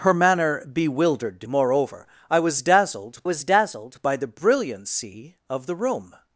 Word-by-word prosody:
Her 190 -1 +5
manner 170 -4 +3
bewildered 140 - -1
moreover, 135 0 0 0.2
I 165 +2 +4
was 165 -5 +1
dazzled 170 - +2
was 175 -5 -2
dazzled 185 - +1
by 140 -1 0
the 140 - -5
brilliancy 115 - -2
of 130 -1 -7
the 175 - -4
room. 190 - -4
145 Hz, 140 wpm, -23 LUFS, 125-180 Hz, 0.2 s, Her